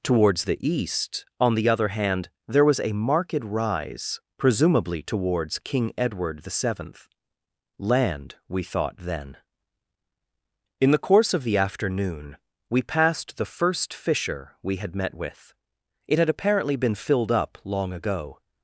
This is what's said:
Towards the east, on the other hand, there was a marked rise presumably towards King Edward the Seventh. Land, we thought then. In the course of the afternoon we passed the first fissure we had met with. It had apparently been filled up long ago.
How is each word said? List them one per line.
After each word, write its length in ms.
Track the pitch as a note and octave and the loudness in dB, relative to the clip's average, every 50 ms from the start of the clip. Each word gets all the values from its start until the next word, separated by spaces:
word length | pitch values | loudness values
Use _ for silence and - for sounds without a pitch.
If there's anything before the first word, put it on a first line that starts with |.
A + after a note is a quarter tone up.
| - | 2
Towards 420 | - B2+ A2+ G#2+ G2+ F#2 D#2+ - | 2 4 6 6 4 4 2 -2
the 120 | - E2+ - - | -2 -2 -2 -2
east, 580 | D3 F3 C#3+ F#2 - - - - - - - - _ _ _ | -2 -2 -2 -4 -4 -4 -6 -6 -6 -10 -14 -14 _ _ _
on 140 | B2 A#2+ A2+ | 2 2 2
the 160 | A2 G#2+ A2+ | 4 2 2
other 200 | A2+ G#2+ A2 G2+ | 2 2 0 -2
hand, 400 | G2 A2 G#2 G2 F#2+ F#2 F2+ - _ _ _ | 0 -2 0 0 0 -2 -4 -8 _ _ _
there 180 | - A2 C#3+ D3 | 0 2 4 4
was 140 | D3+ C#3 - | 4 4 2
a 140 | - A2 G#2 | 0 -2 -2
marked 500 | G#2 A2 B2+ D3 E3 F3+ - F3 D3 A#2+ | -2 0 0 0 0 0 -2 -4 -6 -4
rise 760 | G2+ G#2 A2 A2+ A2 F#2+ D#2+ D2 C#2+ A#1+ A#1 - - - - _ _ _ | -4 -4 -2 -2 0 -2 -2 -4 -6 -10 -10 -8 -8 -10 -10 _ _ _
presumably 680 | _ - C3 A2+ G#2+ D3 F3+ E3 A#2+ E2 F2 E2+ D#2+ C#2+ | _ 2 2 4 6 4 6 4 4 2 0 -4 -6 -4
towards 560 | - A#2+ G2+ F#2 F#2 F2+ E2+ D#2+ D#2 - - | -4 -4 -2 0 0 0 0 -2 -4 -8 -10
King 340 | _ - - B2+ A#2 - - | _ -4 -2 -2 -2 -2 -2
Edward 460 | - B2 A#2+ G#2+ F2+ F2+ E2 D#2 D2+ | -2 -4 -4 -2 -2 -4 -4 -4 -6
the 80 | D2+ E2+ | -10 -8
Seventh. 580 | - - - A#2+ A2 - D#2 - - - - _ _ _ _ _ _ _ _ _ _ _ _ _ _ | -6 -2 -2 -2 -4 -4 -8 -12 -14 -20 -20 _ _ _ _ _ _ _ _ _ _ _ _ _ _
Land, 580 | - F#2+ G#2 A#2+ C3 C3 G2 D#2 C#2+ C#2 C2+ - _ _ | -6 0 2 2 2 2 0 -2 -4 -8 -14 -18 _ _
we 160 | _ F#2 F#2+ F2+ | _ -4 -4 -4
thought 340 | - - F#2 D#2 C#2+ - | -2 -2 -2 -2 -2 -4
then. 400 | - F2 F2+ E2+ D2+ C#2 C2+ C2+ - _ _ _ _ _ _ _ _ _ _ _ _ _ _ _ _ _ _ _ _ _ _ _ _ _ _ _ _ | -8 -8 -6 -6 -6 -8 -12 -16 -18 _ _ _ _ _ _ _ _ _ _ _ _ _ _ _ _ _ _ _ _ _ _ _ _ _ _ _ _
In 100 | C3 C3+ | 4 4
the 80 | D3+ | 4
course 380 | D3+ - - F#3+ G#3+ A3+ - - | 2 4 6 6 6 6 4 -2
of 80 | D#3 B2+ | -2 0
the 140 | A#2+ G2+ | 0 2
afternoon 800 | G2 G2 G2 - - A2 F#2+ F#2+ F#2+ G2+ F#2 E2 D2 D2 C#2+ D2 _ _ _ _ _ _ _ | 2 2 0 -2 -4 -4 -2 0 -2 -2 -2 -4 -6 -10 -14 -16 _ _ _ _ _ _ _
we 120 | A#2 B2+ | 0 0
passed 540 | B2+ - - D#3+ D#3+ E3 E3 - - - - | 0 0 0 2 2 2 2 -2 -10 -14 -6
the 160 | - G#2+ - | -6 -6 -6
first 420 | - - E3+ F3+ F3+ - - - - | -2 -2 0 0 0 -2 -6 -8 -10
fissure 600 | - - E3+ D3+ - - - D#2 C#2 C2+ - _ _ | -6 -2 -2 0 0 -2 -4 -6 -8 -10 -16 _ _
we 160 | - F#2+ G2 | -4 -4 -4
had 180 | F2+ G#2 F2+ E2+ | -2 -4 -6 -4
met 180 | G2 F#2+ - - | -4 -4 -4 -4
with. 400 | E2+ E2 C#2+ - - - - _ _ _ _ _ _ _ _ _ _ _ | -6 -8 -8 -8 -12 -20 -20 _ _ _ _ _ _ _ _ _ _ _
It 120 | - D3+ D#3+ | 0 2 2
had 100 | E3 D3+ | 2 2
apparently 480 | D3 - - G3+ G#3 G3+ - C#3 C#3+ | 0 0 0 0 0 2 0 0 -2
been 180 | B2+ B2+ A#2 G#2 | 0 2 0 0
filled 360 | - - - C#3+ B2 A#2 G2 | 0 2 2 2 2 4 2
up 260 | A#2+ G#2+ D#2+ - _ - _ | 2 0 0 -2 _ -16 _
long 260 | F#2+ G2+ G2 G2 F#2 | -4 -2 -2 -2 -2
ago. 480 | F#2 E2+ E2+ G#2+ G2 F2 D2+ C#2+ C#2 _ _ _ _ _ | -4 -4 -4 -2 -2 -2 -4 -8 -12 _ _ _ _ _